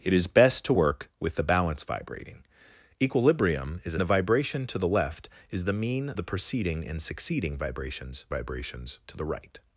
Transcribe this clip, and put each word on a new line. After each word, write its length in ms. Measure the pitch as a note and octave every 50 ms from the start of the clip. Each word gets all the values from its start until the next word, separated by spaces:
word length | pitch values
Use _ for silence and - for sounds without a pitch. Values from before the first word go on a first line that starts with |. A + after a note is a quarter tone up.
| -
It 100 | F#2 F#2+
is 120 | F#2 F2
best 400 | - _ A2+ B2 B2+ - - -
to 80 | -
work 400 | C3 F#2 D#2 D2 C#2+ - - _ _ _
with 160 | E2+ E2+ -
the 80 | -
balance 400 | D2 D#2 F2+ F2+ F2+ E2 D2+ -
vibrating; 640 | - - A1+ G#1+ - - - - - - - - _ _ _ _ - - - - _ _ _ _
equilibrium 760 | C3+ C3 - C3 A#2 C#3+ E3 D3 A2+ F2 D#2 C2+ C2+ C#2+ D#2+ F2
is 140 | - F2 D#2+ F2+
the 60 | F#2
vibration 640 | E2+ G2+ G2 F#2 G2 A2+ C3+ C#3+ - - C#3 C3
to 120 | A#2+ - F#2+
the 100 | F#2 F2
left 400 | G2 G2+ D2+ C#2+ D#2 - - - - - - _
is 140 | - F#2+
the 100 | F2 G2
mean 360 | G2 G#2 A2+ A#2+ B2+ C3 C#3 C#3+ A2
the 60 | G2+
preceding 680 | F2+ - - F#2 - - - B2 G2 F2 D#2+ D#2+ D#2+ -
and 140 | D#2+ D#2+
succeeding 560 | - - - - - - E3 D3+ F#2 D2+ C#2+ C#2
vibrations 640 | D2 C2+ B1+ C2+ C2+ C2 - - B1+ C2 C2+ - - _
vibrations 680 | D2 C2 A#1+ B1 B1+ B1+ C2 - - B1 B1 B1 - - _
to 100 | - -
the 80 | - D2+
right. 360 | D2+ D2 - - - - - _ _ _